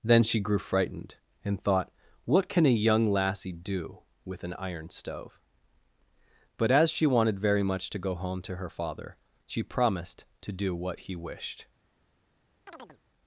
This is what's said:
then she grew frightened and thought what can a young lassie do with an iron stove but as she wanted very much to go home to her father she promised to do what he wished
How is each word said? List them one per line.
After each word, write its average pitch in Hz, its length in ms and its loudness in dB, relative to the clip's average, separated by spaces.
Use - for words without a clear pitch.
then 117 200 8
she 110 160 2
grew 101 200 2
frightened 90 560 -2
and 101 160 -2
thought 92 300 0
what 185 240 2
can 170 160 4
a 135 60 8
young 110 400 4
lassie 95 400 0
do 87 480 -6
with 92 180 -8
an 90 120 -6
iron 85 340 -8
stove - 500 -10
but 113 140 2
as 156 180 4
she - 160 0
wanted 113 340 4
very 101 240 2
much 95 280 -2
to 101 80 -6
go 92 160 -2
home 92 280 -6
to 90 140 -8
her 90 120 -8
father 80 480 -8
she - 180 -6
promised 104 600 -2
to - 100 -8
do 95 240 -2
what 87 260 -6
he 92 140 -8
wished - 500 -10